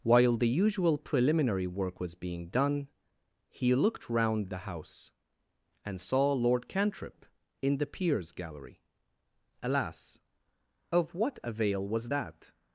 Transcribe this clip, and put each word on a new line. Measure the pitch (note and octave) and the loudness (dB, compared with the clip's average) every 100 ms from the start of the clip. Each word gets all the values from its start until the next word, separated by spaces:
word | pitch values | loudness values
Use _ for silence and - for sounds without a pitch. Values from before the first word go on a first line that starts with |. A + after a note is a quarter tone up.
While | A2+ A#2+ B2 A#2 | 6 6 6 4
the | A#2+ | 2
usual | C#3 G#3+ G3+ F3 D3+ | 2 2 2 2 0
preliminary | - C3+ B2+ D#3+ C3 F#2+ F2+ | 0 2 4 4 2 2 0
work | F2+ F#2 - | -2 -4 -2
was | F2+ | -8
being | - F2+ F2 F2 | -4 -6 -6 -2
done, | B2 C#3+ C#3+ C#3 _ _ _ _ _ _ | 0 0 -2 -6 _ _ _ _ _ _
he | - B2 B2 | -2 2 4
looked | G3 - - | 2 0 -2
round | A#2 A2+ A2 F#2 | 0 2 0 -2
the | F#2+ | -6
House, | G2+ E2+ D#2 - - _ _ _ _ _ _ _ | -6 -8 -8 -12 -12 _ _ _ _ _ _ _
and | G#2 F#2 | -8 -6
saw | - C3 C#3 | -2 2 2
Lord | C3+ A#2+ B2 - | 2 2 2 0
Cantrip | F#3+ G#3 - - _ - _ _ _ | -2 -2 -2 -12 _ -20 _ _ _
in | C#3 C#3 | -2 0
the | D3 | -2
Peers' | - F3+ A#2+ E2+ | -2 0 0 -2
gallery. | - E2 D2 C2 - _ _ _ _ _ _ _ _ | -10 -10 -10 -14 -18 _ _ _ _ _ _ _ _
Alas! | B2 C#3 F2+ - - - _ _ _ _ _ _ _ | -4 -2 -4 -8 -12 -14 _ _ _ _ _ _ _
of | F3 E3 E3+ | 0 0 -2
what | A#3 - | -4 -4
avail | A#2 A2 G#2+ G2 G2 | -8 0 0 0 -2
was | A2+ A#2 | -4 -2
that? | C#3+ F#2 - - _ _ | -4 -6 -12 -20 _ _